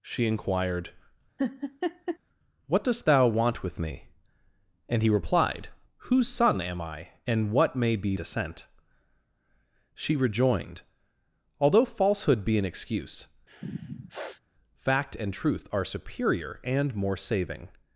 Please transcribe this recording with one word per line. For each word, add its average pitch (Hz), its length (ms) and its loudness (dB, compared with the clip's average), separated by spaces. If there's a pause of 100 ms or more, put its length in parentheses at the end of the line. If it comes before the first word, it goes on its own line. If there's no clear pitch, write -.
She - 240 -2
inquired," 92 640 -2 (1800)
What 170 160 0
dost - 220 0
thou 135 200 6
want 113 380 2
with 90 160 -6
me?" 78 300 -6 (800)
and 113 140 0
he 110 80 6
replied," 107 600 2 (400)
Whose 254 180 4
son 165 340 2
am 90 180 -4
I, 80 300 -8 (160)
and 110 260 2
what 143 220 2
may 117 220 2
be 98 220 -2
descent?" 82 540 -6 (1300)
She - 220 -2
rejoined, 117 680 0 (760)
"Although 165 260 6
falsehood 190 600 2
be 110 120 2
an 101 60 2
excuse, - 640 -6 (1500)
fact 135 400 -2
and 101 180 -4
truth - 380 -2
are 98 120 0
superior 104 800 -4
and 135 300 0
more 98 220 0
saving. 85 540 -4 (260)